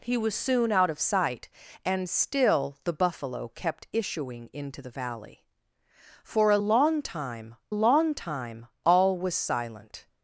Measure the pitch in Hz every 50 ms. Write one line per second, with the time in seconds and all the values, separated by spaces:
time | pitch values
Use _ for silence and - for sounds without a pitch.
0 | - - 247 240 220 220 208 - - - 254 247 233 226 214 190 185 170 151 -
1 | - - 208 190 170 131 127 - - _ _ - - - - - _ 180 190 185
2 | 185 175 - 175 175 - - 277 262 220 170 143 135 139 143 _ _ 175 156 _
3 | 185 180 - - 143 131 123 117 120 117 _ - - 170 151 _ - _ - 226
4 | 202 - - - 139 127 120 120 117 - - 147 143 139 135 - 131 127 117 135
5 | 127 123 117 113 104 - - _ _ _ _ _ _ _ _ _ _ _ _ _
6 | - - - - _ - - 220 214 214 208 202 208 208 214 247 285 320 320 302
7 | 285 - - 165 143 127 117 113 110 113 117 _ _ _ 214 208 214 226 262 311
8 | 330 320 294 - - 180 151 135 123 117 113 113 117 _ _ _ _ 165 180 180
9 | 190 190 190 175 180 185 - - - - 143 120 120 117 110 104 104 - - -
10 | - _ _ _